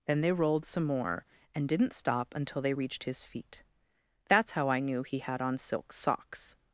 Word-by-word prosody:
Then 150 0 +3
they 170 +3 +4
rolled 155 -3 +3
some 170 -3 -1
more 125 - -1 0.3
and 145 -2 -1
didn't 240 - +3
stop 120 +1 -1
until 140 -1 -3
they 135 0 +2
reached 135 -1 -3
his 130 +1 -6
feet. - - -13 0.6
That's 215 +3 +6
how 145 -3 +1
I 130 -1 +4
knew 130 -2 -1
he 135 0 -4
had 130 -1 -4
on 130 0 0
silk - - -5
socks. - - -3
140 Hz, 195 wpm, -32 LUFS, 130-155 Hz, 0.6 s, That's